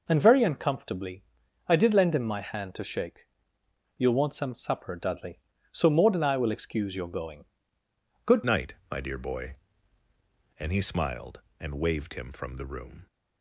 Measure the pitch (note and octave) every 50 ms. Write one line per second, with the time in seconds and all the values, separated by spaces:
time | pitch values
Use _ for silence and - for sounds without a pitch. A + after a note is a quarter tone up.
0 | _ - E3+ D3+ D3 G#3+ C4 C#4 A#3+ F3 C#3 - - D3 C3+ - - - G2 F#2
1 | F#2+ F#2 F#2 G2 _ _ _ _ _ _ _ _ _ - F3 D#3 G#3 A#3 G#3+ G3+
2 | F#3 F3 D#3 C3+ A#2+ A2 G#2+ G2+ F#2+ - - G#2 G2 F#2+ - - G#2 - - G2+
3 | F2+ E2 _ - _ _ _ _ _ _ _ _ _ _ _ _ _ _ _ _
4 | B2+ B2 A#2 C3 D3 C#3+ - - C#3+ C3 A#2+ - - - C3+ - - - F2+ F2
5 | - F#2+ F2 - - F#2 E2+ _ _ _ _ _ _ _ - - - D#3+ D3 D#3+
6 | F#3+ A3 F#3+ F3 D#3 C#3+ C#3 C3 B2 A2 G#2+ - - - - A2+ G#2 G2 F2 F#2
7 | F2+ F2 F2 F#2 E2 D#2+ D2+ D2 - _ _ _ _ _ _ _ _ _ _ _
8 | _ _ _ _ _ - A#3+ A3+ G3 B2 A2 D#2+ C2+ - - - _ _ C#2 C#2
9 | C2 C2+ C2+ B1+ B1+ C#2 C2 C2 B1+ C2 C2+ _ _ _ _ _ _ _ _ _
10 | _ _ _ _ _ _ _ _ _ _ _ _ D#2 D#2 F2+ G2 F2+ - - F2
11 | D#2 C2+ A#1 A1+ A#1+ A#1+ - - _ _ _ _ E2 D2+ C#2+ C#2+ D#2+ E2+ E2 D2+
12 | D2 - - D2 C2 B1 B1+ - C2 B1+ C2 C2 C2+ C2 C#2+ B1 A#1+ B1 - -
13 | F#2 _ _ _ _ _ _ _